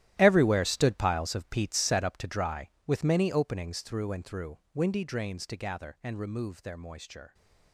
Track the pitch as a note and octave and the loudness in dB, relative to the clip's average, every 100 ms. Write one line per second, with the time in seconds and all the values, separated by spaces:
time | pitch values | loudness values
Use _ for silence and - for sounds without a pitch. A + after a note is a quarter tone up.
0 | _ - G3 F#3+ A#2 G2+ F2 - C3+ - | _ 6 8 8 6 4 2 4 2 4
1 | F#2+ E2 E2 G2 - A#2+ G#2 - - G2+ | 0 2 -2 -6 -4 -4 -2 -2 2 2
2 | F#2 - F2+ G#2 E2+ D#2 - _ - C#3 | 0 -6 -6 -2 -2 -4 -12 _ -4 0
3 | D3+ E3+ F#3+ D3+ D3 G2 E2+ F2 - A2 | 2 2 2 0 -2 -4 -6 -8 -6 -4
4 | G#2 F#2+ - G2 D#2+ D2 _ C#3 F3+ G3+ | -4 -6 -6 -8 -8 -12 _ -2 -2 -2
5 | E3 B2 G#2 F2+ - G#2 G#2 F2+ D#2 - | -4 -6 -6 -8 -10 -8 -6 -8 -10 -12
6 | A#2+ G#2+ G#2 A2+ A2+ F2 G2 E2+ E2+ D#2 | -10 -6 -6 -6 -8 -10 -12 -12 -12 -14
7 | - - - _ _ _ _ | -16 -16 -18 _ _ _ _